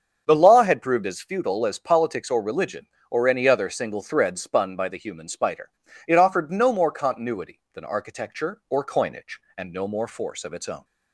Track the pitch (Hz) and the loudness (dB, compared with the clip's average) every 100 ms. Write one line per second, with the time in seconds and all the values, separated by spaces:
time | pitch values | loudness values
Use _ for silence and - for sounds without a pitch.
0 | _ _ - 156 180 240 202 135 131 123 | _ _ 2 8 10 8 6 0 0 -2
1 | 98 90 - 190 101 98 113 95 - 165 | -2 -8 -8 -4 -2 -2 -2 -4 2 2
2 | 156 123 - 123 104 139 180 80 _ _ | 2 -4 -2 -2 -2 -2 -4 -6 _ _
3 | _ 120 123 127 131 123 117 - 113 104 | _ 0 2 4 4 4 0 -6 -6 -6
4 | - 151 98 90 - 123 95 92 95 90 | -2 0 0 -2 -2 0 0 -4 -6 -6
5 | 107 82 82 - 113 - - _ _ - | -12 -12 -14 -2 -2 -2 -16 _ _ -18
6 | - 170 185 185 151 196 247 214 160 - | 2 4 4 2 -4 0 0 2 -2 0
7 | 139 110 117 104 82 _ _ - 67 104 | -4 -4 -6 -6 -10 _ _ -18 -8 -8
8 | 104 - 110 - 156 202 _ 135 139 147 | -8 -12 -12 -8 -8 -10 _ -4 -2 -2
9 | 95 - - - _ - 92 90 98 104 | -2 -6 -18 -20 _ -14 -10 -8 -6 -6
10 | 113 - 95 - - 85 - 76 _ _ | -8 -8 -10 -10 -12 -12 -10 -12 _ _
11 | _ | _